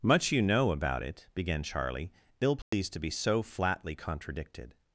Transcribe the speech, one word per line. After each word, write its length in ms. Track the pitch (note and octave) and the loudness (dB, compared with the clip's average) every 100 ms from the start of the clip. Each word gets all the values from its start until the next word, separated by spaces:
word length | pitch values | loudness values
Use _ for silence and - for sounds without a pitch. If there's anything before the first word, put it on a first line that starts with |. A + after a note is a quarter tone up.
"Much 280 | G#2+ E3 - | 6 4 4
you 100 | C#3+ | 2
know 300 | G2 A2 B2+ | 4 4 4
about 320 | D2 D2+ B1+ | 2 0 -2
it," 260 | B1+ - - | -4 -10 -10
began 280 | - F2 D2+ | -6 -2 -2
Charlie, 480 | D2 - B1+ B1+ E2+ - _ _ | -2 -4 -2 -4 -8 -12 _ _
ill 160 | C3 | 0
pleased 400 | C#3+ - G#2 F#2 | 0 -2 -2 -2
to 60 | E2 | -4
be 100 | D#2 | -4
so 320 | - A2 A2+ | -2 0 0
flatly 540 | A2 - F#2 F#2 - | 0 0 0 0 -4
contradicted. 800 | D#2 - D2+ - C#2+ D2+ - A#1+ _ _ | -6 -6 -6 -6 -8 -10 -12 -16 _ _